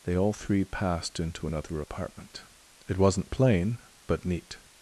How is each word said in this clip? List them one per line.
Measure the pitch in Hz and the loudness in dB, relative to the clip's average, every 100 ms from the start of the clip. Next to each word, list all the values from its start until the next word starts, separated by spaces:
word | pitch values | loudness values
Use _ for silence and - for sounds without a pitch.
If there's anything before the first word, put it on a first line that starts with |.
They | - 90 | 0 2
all | 101 | 2
three | 107 - 98 | 0 0 0
passed | 95 - 95 85 - - | 0 -2 -2 -2 -4 -4
into | 82 - | -6 -4
another | 78 78 - 78 | -4 -4 -6 -8
apartment. | 73 - - - - - - - - - - | -6 -8 -8 -10 -18 -20 -20 -20 -20 -20 -6
It | 92 | 4
wasn't | 98 95 - | 4 4 -4
plain, | - 131 95 95 117 - - - | 2 4 4 2 -4 -10 -20 -4
but | 80 | -2
neat. | 90 85 - - - - | 0 -4 -6 -20 -20 -20